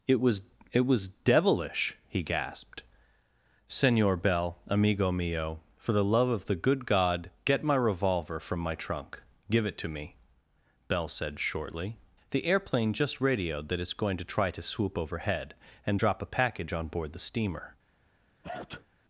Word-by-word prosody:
It 130 -2 +5
was 115 -6 +3 0.3
it 125 +1 +4
was 115 -8 +3
devilish!" 95 - +3
he - - -2
gasped. - - -4 0.8
"Senor 110 -8 +5
Bell, 85 -2 0
amigo 100 -2 +3
mio, 85 -3 -2 0.2
for - - -4
the 105 -2 +3
love 115 +5 +4
of 110 -6 -2
the 100 - +1
good 130 +7 +1
God 90 -3 +2
get 140 +1 +3
my 145 -2 +3
revolver 95 - +1
from 90 - -5
my 80 -1 -2
trunk. - - -7 0.3
Give 115 0 +3
it 105 - -4
to - - -3
me..." 75 -1 -9 0.7
Bell - - -1
said 75 -1 -4
shortly: 95 +7 -3 0.3
"The 135 - -1
airplane 135 - +2
just 130 +4 -1
radioed 85 - 0
that 90 -1 -1
it's 90 - -3
going 100 -5 -1
to 90 - -7
try - - 0
to - - -10
swoop - - -2
overhead - - -3 0.3
and 100 -1 +2
drop 95 -2 +2
a - - -8
package 120 -11 0
on 80 -1 -3
board 80 -2 -5
the 90 - -12
steamer. 100 - -2
100 Hz, 160 wpm, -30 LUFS, 85-120 Hz, 0.8 s, It